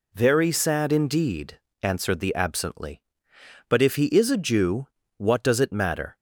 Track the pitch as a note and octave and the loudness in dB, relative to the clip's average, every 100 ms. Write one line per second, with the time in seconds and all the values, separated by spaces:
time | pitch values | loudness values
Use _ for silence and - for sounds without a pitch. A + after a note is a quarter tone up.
0 | _ F#2+ B2 D3+ E3 D#3 D#3+ D3+ D3+ D3+ | _ 0 2 4 2 0 0 0 0 0
1 | D3 D3+ D3+ D#2+ C#2+ - _ _ G2+ F#2 | 0 -2 -2 -4 -10 -18 _ _ -4 -2
2 | - F2 F#2+ F2 F2+ - E2 - D2+ C#2 | -2 -2 -2 -2 -2 -2 -8 -8 -12 -12
3 | _ _ _ - - - _ A#2+ C3+ - | _ _ _ -20 -20 -20 _ 2 2 2
4 | D3 F#3 A#3 C4 D#3 A2 F2+ G#2+ C#3 _ | 2 2 2 -2 0 2 2 -2 -8 _
5 | _ _ G2+ A#2+ C3+ A#2 C3+ G#2 F#2+ D#2 | _ _ -2 0 0 0 0 0 -2 -2
6 | - _ | -8 _